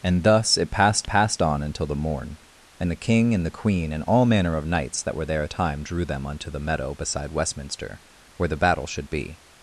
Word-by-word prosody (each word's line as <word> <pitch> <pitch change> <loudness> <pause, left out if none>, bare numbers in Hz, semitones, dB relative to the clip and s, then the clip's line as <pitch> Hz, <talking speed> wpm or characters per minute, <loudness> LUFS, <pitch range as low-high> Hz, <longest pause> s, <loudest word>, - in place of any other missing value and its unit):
And 90 -1 +2
thus 110 0 +6
it - - -1
passed 105 +1 +4
passed 105 0 +3
on 75 -3 +2
until 75 +1 -4
the 75 0 -5
morn, 75 0 -5 0.4
and 90 -2 -2
the - - -3
king 115 +7 +3
and 90 -5 0
the 80 - -3
queen 90 -8 -1
and 75 -1 -5
all 125 +2 +5
manner 95 -8 +3
of 75 -1 -4
knights 80 -6 -1
that - - -5
were 80 0 -4
there 75 -1 -1
at - - -6
time 75 -6 -2
drew 85 +3 -4
them 70 -2 -6
unto 75 +3 -9
the 75 - -7
meadow 75 -3 -3
beside - - -4
Westminster 70 0 -5 0.4
where - - -1
the - - -3
battle - - +2
should 70 -1 -8
be. - - -6
80 Hz, 230 wpm, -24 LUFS, 75-100 Hz, 0.4 s, thus